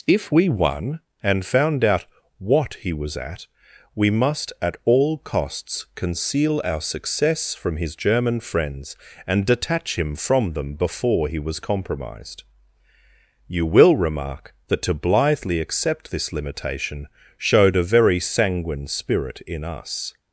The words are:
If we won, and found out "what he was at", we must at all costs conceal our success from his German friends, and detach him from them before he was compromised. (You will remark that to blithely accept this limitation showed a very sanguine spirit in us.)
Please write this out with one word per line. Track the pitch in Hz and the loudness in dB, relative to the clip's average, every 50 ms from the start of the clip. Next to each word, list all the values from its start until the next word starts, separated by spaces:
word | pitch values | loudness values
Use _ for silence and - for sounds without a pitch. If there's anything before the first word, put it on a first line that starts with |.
| _ | _
If | - 180 214 - - | 4 2 2 2 4
we | 147 160 190 185 | 4 4 4 4
won, | 127 92 85 73 69 73 85 127 156 160 _ _ _ _ | 2 2 2 2 2 0 -4 -6 -6 -8 _ _ _ _
and | - 101 98 95 92 | 0 0 0 0 0
found | - - 127 143 160 156 131 117 | 0 2 2 2 2 2 2 2
out | 107 98 87 - _ _ _ _ _ _ _ | 2 2 2 -2 _ _ _ _ _ _ _
"what | 92 101 131 156 139 - - | 0 2 2 2 2 -2 -10
he | - - 92 | -8 -6 -4
was | 82 73 73 73 - | -4 -4 -4 -6 -6
at", | 67 64 71 87 - - _ _ _ _ - - - _ _ _ | -8 -8 -8 -10 -12 -16 _ _ _ _ -20 -20 -20 _ _ _
we | 107 104 104 | 2 2 2
must | 104 110 123 139 151 - - - - _ | 4 4 2 2 0 -4 -8 -12 -8 _
at | - 87 - - _ | -4 -4 -4 0 _
all | 120 123 131 139 156 160 147 | 4 4 6 4 2 0 -6
costs | _ - - 95 73 65 - - - - - - - _ _ | _ -2 -2 -2 -2 -2 -8 -14 -12 -10 -10 -12 -12 _ _
conceal | - 92 87 85 - - - - 143 147 - 90 - - | -6 -4 -4 -4 -4 -6 -2 0 0 0 0 -2 -2 -2
our | 87 82 76 | -4 -4 -4
success | - - 78 76 - - - - 147 156 160 - - - - | -4 -6 -8 -6 -6 -6 -2 0 0 0 0 -2 -6 -8 -10
from | - - 87 80 | -6 -4 -4 -2
his | 78 85 76 - | -2 -4 -6 -6
German | - - 101 110 120 123 120 117 117 | -2 0 0 2 2 0 0 -2 -4
friends, | - - - 85 78 73 69 67 69 - - _ - - - - - | -6 -2 -2 -2 -2 -2 -6 -10 -12 -14 -18 _ -20 -20 -20 -14 -4
and | - 92 101 98 | 0 0 0 4
detach | 110 123 - - - 165 165 - - - - | 2 0 0 0 -4 -4 -4 -4 -6 -4 -4
him | 80 76 76 | -4 -4 -4
from | - - - 131 135 113 90 76 | -6 0 0 2 2 2 0 -4
them | 78 69 71 73 | -4 -6 -6 -2
before | 76 87 85 - - - 123 113 87 76 | -2 -2 -2 -2 -2 0 2 2 2 0
he | 71 82 78 | -2 -4 -4
was | 73 80 78 - | -4 -4 -6 -6
compromised. | - - 104 98 95 - 76 69 65 55 55 55 52 - - - - _ _ _ _ _ _ _ _ _ _ _ _ _ _ _ _ _ _ _ _ | -4 -2 -2 -2 -2 -6 -6 -6 -6 -12 -12 -14 -16 -16 -18 -18 -20 _ _ _ _ _ _ _ _ _ _ _ _ _ _ _ _ _ _ _ _
(You | - 90 85 82 | -6 -2 -2 -2
will | 80 85 120 151 185 160 | 4 8 8 8 8 8
remark | 110 87 80 76 73 69 69 67 64 _ - _ _ _ _ | 4 0 -2 -2 -4 -6 -6 -10 -10 _ -20 _ _ _ _
that | 104 - - | -4 -2 0
to | - 87 | -4 -4
blithely | 76 - 87 95 113 139 147 151 - - 98 87 82 | -2 0 2 4 4 4 2 0 0 -2 -2 -2 -2
accept | 78 - - - - 160 160 - _ - | -2 -4 -4 -2 -2 -2 -2 -4 _ -8
this | - 80 - - | -6 -6 -6 -4
limitation | 82 78 73 71 69 - - 69 69 67 - - 73 73 73 - _ _ _ _ _ | -6 -6 -6 -6 -8 -6 -6 -6 -4 -4 -6 -8 -8 -10 -12 -14 _ _ _ _ _
showed | _ - - 117 110 101 95 90 | _ -2 4 6 6 6 6 6
a | 92 87 | 4 2
very | 90 113 120 117 104 90 90 | 4 4 6 6 6 4 2
sanguine | - - - - 110 95 90 90 82 82 76 69 71 | -2 -2 0 0 2 2 0 -2 -2 -4 -6 -6 -6
spirit | - - - - - 117 87 67 64 - - - | -8 -8 -10 -4 -2 -2 0 0 -4 -8 -12 -10
in | - 85 78 76 | -8 -8 -6 -6
us.) | 85 82 57 - - - - - - - _ _ _ | -8 -8 -10 -10 -10 -10 -10 -10 -12 -14 _ _ _